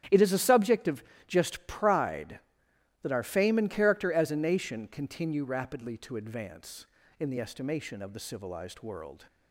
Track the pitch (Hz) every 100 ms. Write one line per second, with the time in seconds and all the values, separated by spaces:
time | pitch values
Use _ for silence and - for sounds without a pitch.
0 | - 190 202 185 - 247 196 233 - 139
1 | - - _ 175 165 - - - 208 180
2 | 110 78 76 - _ _ _ _ _ _
3 | 151 127 - 190 208 220 208 214 208 202
4 | 185 165 156 151 160 185 - 113 107 -
5 | 143 - 165 147 135 131 127 135 120 113
6 | - 117 110 117 98 85 - - - _
7 | _ _ 147 127 110 - 131 156 - 104
8 | 98 104 - 107 95 85 90 - 113 92
9 | 76 76 - _ _